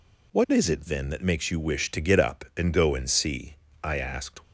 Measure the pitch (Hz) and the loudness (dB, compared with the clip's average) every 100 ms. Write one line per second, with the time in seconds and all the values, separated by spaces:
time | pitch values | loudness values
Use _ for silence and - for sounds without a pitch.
0 | _ _ _ 196 247 277 92 73 73 71 | _ _ _ 0 4 2 2 -2 -2 -4
1 | 67 78 92 80 - 82 78 69 - - | -4 -2 0 0 -2 -2 -2 -2 -4 -4
2 | 76 95 62 - - - 87 85 80 67 | 4 4 4 -2 -12 -2 0 4 2 2
3 | 65 - 78 64 - - _ _ 80 73 | -2 -2 -2 -6 -10 -20 _ _ -6 -4
4 | 65 64 - - _ | -6 -8 -12 -16 _